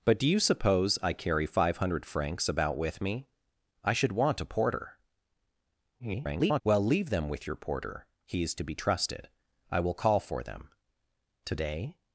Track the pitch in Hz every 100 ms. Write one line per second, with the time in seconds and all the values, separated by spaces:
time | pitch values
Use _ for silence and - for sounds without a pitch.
0 | - 110 139 107 - - 101 92 98 -
1 | 90 85 87 78 78 - 85 - 92 82
2 | - 78 73 80 - 80 76 69 80 -
3 | 95 117 135 _ _ _ _ _ 98 -
4 | 131 101 143 - - - 117 117 - -
5 | _ _ _ _ _ _ _ _ _ _
6 | 120 95 - 78 185 254 107 104 104 175
7 | 175 95 76 71 - 69 - 69 52 -
8 | _ _ _ 90 85 - 80 78 - 90
9 | - - - _ _ _ _ 87 87 -
10 | 113 104 - 65 55 50 - _ _ _
11 | _ _ _ _ - 78 76 76 123 -
12 | _